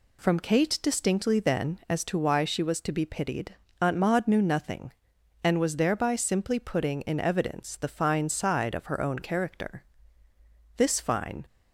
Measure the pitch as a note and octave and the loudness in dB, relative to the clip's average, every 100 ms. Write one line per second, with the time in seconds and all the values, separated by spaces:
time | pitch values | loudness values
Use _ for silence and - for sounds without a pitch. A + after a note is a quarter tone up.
0 | _ _ - E3+ - A3+ D4+ - D4 - | _ _ 2 2 4 2 4 0 -2 0
1 | G3+ F#3+ A3 A3 F3 C3 C#3+ F3+ - E3+ | 0 2 2 2 2 0 -2 -6 -4 -4
2 | - F3 D3 D3 D#3 - D#3+ E3 - D3+ | -2 0 2 2 0 -2 -2 -2 -4 -4
3 | D#3 - D3 A#2+ G#2 - _ _ F3+ E3+ | -4 -4 -4 -6 -8 -14 _ _ 0 4
4 | G3 A#3 A3+ G#3+ F#3 D3+ - - - _ | 4 4 4 4 4 0 -2 -10 -12 _
5 | _ _ _ _ E3+ E3+ E3 D3+ E3 G#3 | _ _ _ _ 2 2 0 2 0 2
6 | A#3+ A#3+ - F#3+ - B3 - F3 D3 C#3+ | 0 0 0 -2 0 -4 -2 -2 -2 -4
7 | - D3+ - F3 - - - - C#3+ - | -4 -2 0 0 -2 -6 -14 -10 -10 -2
8 | D#3 D#3 D3+ - G3 D#3 A#2 E2+ - D3+ | 0 2 0 -2 0 0 -2 -4 -6 -4
9 | C#3+ C3 - F3 F3+ - - - _ _ | -2 -4 -4 -4 -4 -8 -12 -12 _ _
10 | - _ - _ - - _ - C4 - | -20 _ -20 _ -20 -20 _ 0 0 2
11 | - A2+ - - - _ _ | -2 -4 -4 -10 -14 _ _